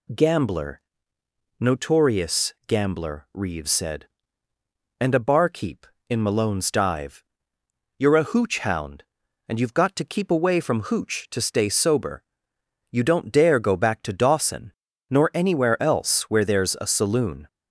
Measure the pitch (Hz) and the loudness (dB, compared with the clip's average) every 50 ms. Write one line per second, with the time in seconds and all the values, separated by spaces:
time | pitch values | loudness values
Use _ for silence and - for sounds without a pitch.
0 | _ - 117 - 151 160 165 160 139 104 92 80 73 71 67 _ _ _ _ _ | _ -14 0 0 2 2 4 0 0 0 -2 -4 -6 -6 -10 _ _ _ _ _
1 | _ _ _ _ _ _ _ _ _ _ _ _ 117 123 127 123 - - 160 160 | _ _ _ _ _ _ _ _ _ _ _ _ 0 0 0 -2 0 0 2 4
2 | 151 135 110 95 85 80 - - - - - _ _ - 113 107 101 98 90 85 | 4 4 2 0 -2 -2 -2 -4 -4 -4 -8 _ _ -2 -2 0 0 -2 -4 -4
3 | 82 78 73 76 _ _ _ 95 98 92 85 80 76 73 - - 90 80 76 73 | -6 -8 -8 -10 _ _ _ -8 -6 -6 -6 -6 -4 -2 -2 -2 -2 -4 -6 -8
4 | - _ _ _ _ _ _ _ _ _ _ _ _ _ _ _ _ _ _ _ | -10 _ _ _ _ _ _ _ _ _ _ _ _ _ _ _ _ _ _ _
5 | 120 131 127 127 113 139 139 156 175 170 - - - 90 - _ - _ _ _ | -2 0 0 0 2 2 2 2 2 0 -2 -6 -10 -10 -10 _ -20 _ _ _
6 | _ _ 123 113 107 101 101 110 110 110 101 95 - - - 110 98 92 85 76 | _ _ -2 0 0 0 2 0 0 0 0 -2 -4 -2 0 0 0 0 -2 -4
7 | 71 69 - - _ _ _ _ _ _ _ _ _ _ _ _ _ _ _ _ | -8 -12 -14 -20 _ _ _ _ _ _ _ _ _ _ _ _ _ _ _ _
8 | 131 143 151 156 151 - - 240 240 - - - - 113 90 80 73 71 71 73 | 4 4 4 4 2 2 0 0 0 0 -4 -4 -2 -2 -2 -2 -4 -8 -14 -18
9 | _ _ _ _ _ _ _ _ _ - 113 113 123 117 _ 160 175 190 _ - | _ _ _ _ _ _ _ _ _ -6 -2 -2 -2 -2 _ 0 0 0 _ -8
10 | 160 _ - 208 196 - 175 160 165 185 180 175 - - 123 113 101 - 233 208 | -10 _ -4 -6 -2 0 0 0 2 2 0 0 0 0 -2 -2 -2 -2 -4 -4
11 | - - - - - _ - 123 - - - 127 107 104 - - - 165 156 127 | -4 -6 -8 -10 -10 _ -6 -6 -6 -2 0 0 0 0 0 0 2 2 2 2
12 | 98 76 69 - _ _ _ _ _ _ _ _ _ _ _ _ _ _ - 120 | 0 -6 -10 -12 _ _ _ _ _ _ _ _ _ _ _ _ _ _ -2 0
13 | 117 131 165 175 - 104 - 143 160 170 147 131 110 104 95 87 110 113 110 _ | 2 2 0 0 -2 2 4 4 6 6 4 2 2 0 0 2 2 0 0 _
14 | - - 101 90 120 131 156 151 - - - - 117 104 _ _ _ _ _ _ | -6 -10 -2 0 2 2 2 2 0 -4 -4 -8 -14 -18 _ _ _ _ _ _
15 | _ _ 127 139 156 - - 165 175 196 180 139 127 120 113 - 139 156 131 87 | _ _ 2 2 2 2 0 0 0 0 2 2 2 2 2 2 2 0 0 0
16 | - - - - - _ 110 110 104 98 101 98 95 90 - - 104 - - - | 0 -2 -2 -2 -2 _ 2 2 2 4 2 2 2 0 -2 -4 -4 -4 -2 0
17 | 110 101 107 127 123 92 73 67 76 _ _ _ _ _ | 0 0 0 0 -2 -2 -6 -10 -16 _ _ _ _ _